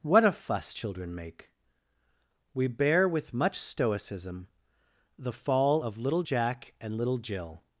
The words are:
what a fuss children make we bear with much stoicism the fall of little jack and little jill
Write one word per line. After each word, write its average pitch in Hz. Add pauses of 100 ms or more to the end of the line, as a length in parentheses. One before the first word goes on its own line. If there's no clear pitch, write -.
what 185
a 208
fuss -
children 90
make 82 (1000)
we 131
bear 147
with 165
much 147
stoicism 92 (720)
the 123
fall 139
of 110
little 143
jack 123
and 110
little 123
jill 87 (180)